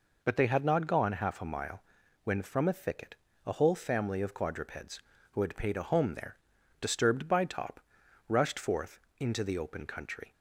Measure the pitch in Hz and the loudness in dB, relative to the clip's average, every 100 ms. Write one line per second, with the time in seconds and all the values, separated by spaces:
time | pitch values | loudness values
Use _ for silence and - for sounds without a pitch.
0 | _ _ - 127 127 135 147 160 160 165 | _ _ 0 2 2 4 2 2 2 2
1 | 104 95 98 - 85 73 71 87 _ _ | 2 0 -2 -2 -8 -6 -8 -10 _ _
2 | _ _ - 98 - 135 165 180 - - | _ _ -2 -2 0 0 0 0 -6 -6
3 | - - _ _ - - 156 180 - 117 | -12 -18 _ _ -8 2 4 4 0 0
4 | 104 95 101 - 82 80 - 73 - - | 0 0 -2 -2 -4 -2 -8 -10 -12 -16
5 | _ _ _ - 98 - 107 95 - 165 | _ _ _ 0 0 0 -2 -2 2 2
6 | 123 76 - - _ _ _ _ - - | 2 -2 -10 -16 _ _ _ _ -6 4
7 | 120 127 156 180 185 - - - _ _ | 4 4 2 2 2 -4 -6 -8 _ _
8 | _ - - 113 147 - - 85 82 - | _ -20 2 4 4 -2 -2 -2 -2 -14
9 | _ _ 127 113 98 90 78 - 73 - | _ _ -2 0 0 -2 -4 -8 -10 -10
10 | 69 - - _ | -10 -10 -12 _